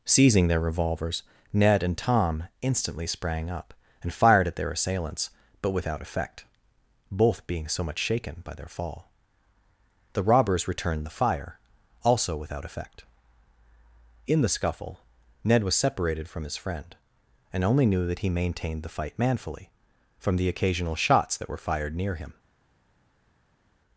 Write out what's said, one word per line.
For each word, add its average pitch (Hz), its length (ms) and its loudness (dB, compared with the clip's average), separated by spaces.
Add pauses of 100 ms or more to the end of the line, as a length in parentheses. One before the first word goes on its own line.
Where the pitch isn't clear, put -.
Seizing 107 420 6
their 85 120 4
revolvers, 82 640 -2 (300)
Ned 104 300 4
and 90 140 -2
Tom 85 480 0 (160)
instantly 101 460 -4
sprang 82 420 -4
up, 87 240 -10 (280)
and 85 120 -6
fired 104 340 6
at 82 80 -6
their 80 160 -4
assailants, 80 580 -4 (320)
but 98 100 0
without 85 300 -4
effect, - 440 -8 (680)
both 101 340 2
being 80 220 -6
so - 160 -4
much 78 160 -4
shaken 110 440 -4
by 73 120 -12
their 69 140 -14
fall. - 420 -10 (1040)
The 101 100 -2
robbers 104 440 4
returned 80 380 -4
the 76 60 -10
fire, 98 480 -2 (440)
also 117 320 0
without 73 300 -10
effect. - 380 -12 (1200)
In 156 160 4
the 107 80 4
scuffle, - 520 -4 (420)
Ned 113 200 4
was 92 120 0
separated 82 520 0
from 80 180 -8
his 73 120 -10
friend, - 380 -8 (580)
and 92 100 0
only 127 220 4
knew 92 220 2
that 87 120 -2
he 98 100 -2
maintained 87 520 -2
the 85 80 -10
fight 76 300 -8
manfully, 120 500 -4 (480)
from 92 200 0
the 92 120 2
occasional 87 460 0
shots - 420 2
that - 120 -10
were - 80 -6
fired 76 380 -4
near 92 200 -4
him. 73 180 -12 (1600)